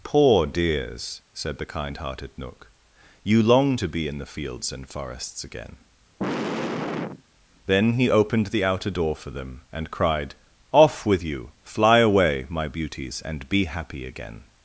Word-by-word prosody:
"Poor 145 - +5
dears!" 80 +1 -3
said - - -6
the - - -7
kind 70 -1 -8
hearted 65 -1 -10
knook, - - -15 0.5
"you 110 +3 +4
long 125 +4 +5
to 100 -7 -3
be 80 -1 -4
in 70 0 -8
the 70 - -10
fields - - -7
and 65 +1 -12
forests 65 -4 -9
again." - - -14 1.9
Then 100 +5 +4
he 125 +1 +3
opened 105 0 +3
the 100 -1 -1
outer 95 +2 -1
door 80 -4 -2
for - - -14
them 65 -2 -12
and 80 0 -8
cried: 75 -3 -1 0.4
"Off 155 -6 +7
with 95 -4 +2
you! 75 -7 -8
Fly 110 +2 +5
away, 95 - +4
my 80 -2 -4
beauties, 75 -5 -7
and 75 -4 -9
be 100 -1 +2
happy 75 -4 -9
again." 65 - -13
80 Hz, 155 wpm, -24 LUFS, 70-105 Hz, 1.9 s, Off